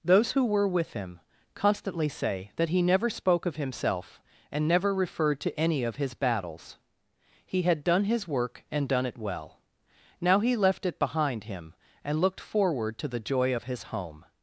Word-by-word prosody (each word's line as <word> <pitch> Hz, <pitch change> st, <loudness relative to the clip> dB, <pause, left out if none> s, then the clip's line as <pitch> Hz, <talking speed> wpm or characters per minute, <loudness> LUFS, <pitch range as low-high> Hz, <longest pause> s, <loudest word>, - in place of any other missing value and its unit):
Those 195 Hz, +6 st, +6 dB
who 270 Hz, -1 st, +3 dB
were 205 Hz, -4 st, +3 dB
with 180 Hz, -3 st, -1 dB
him 90 Hz, -5 st, -7 dB, 0.3 s
constantly 195 Hz, -6 st, +1 dB
say 95 Hz, -7 st, -4 dB
that 165 Hz, 0 st, +1 dB
he 180 Hz, +2 st, +3 dB
never 185 Hz, +6 st, +4 dB
spoke 185 Hz, -6 st, +1 dB
of 165 Hz, -5 st, -2 dB
himself 130 Hz, -10 st, -3 dB, 0.3 s
and 150 Hz, +1 st, 0 dB
never 180 Hz, +4 st, +3 dB
referred 160 Hz, -6 st, 0 dB
to -, -, -3 dB
any 160 Hz, -4 st, +1 dB
of 115 Hz, 0 st, -3 dB
his 135 Hz, -3 st, -3 dB
battles. 95 Hz, -, -2 dB, 0.7 s
He 185 Hz, -, 0 dB
had 170 Hz, -4 st, +2 dB
done 180 Hz, +5 st, +3 dB
his 220 Hz, -1 st, 0 dB
work 125 Hz, -5 st, -3 dB
and 145 Hz, -2 st, -1 dB
done 130 Hz, -1 st, +2 dB
it 125 Hz, -, -5 dB
well. 105 Hz, -5 st, -7 dB, 0.6 s
Now 185 Hz, +3 st, +5 dB
he 245 Hz, +4 st, +2 dB
left 190 Hz, -3 st, +2 dB
it 175 Hz, -, -4 dB
behind 145 Hz, -8 st, 0 dB
him 90 Hz, -6 st, -10 dB, 0.3 s
and 150 Hz, +2 st, -1 dB
looked 190 Hz, +1 st, +1 dB
forward 140 Hz, -, 0 dB
to 150 Hz, -, -4 dB
the 120 Hz, -3 st, -4 dB
joy 130 Hz, +2 st, +1 dB
of 120 Hz, 0 st, -3 dB
his 125 Hz, -1 st, -7 dB
home. 80 Hz, -5 st, -7 dB
150 Hz, 185 wpm, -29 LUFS, 120-185 Hz, 0.7 s, Those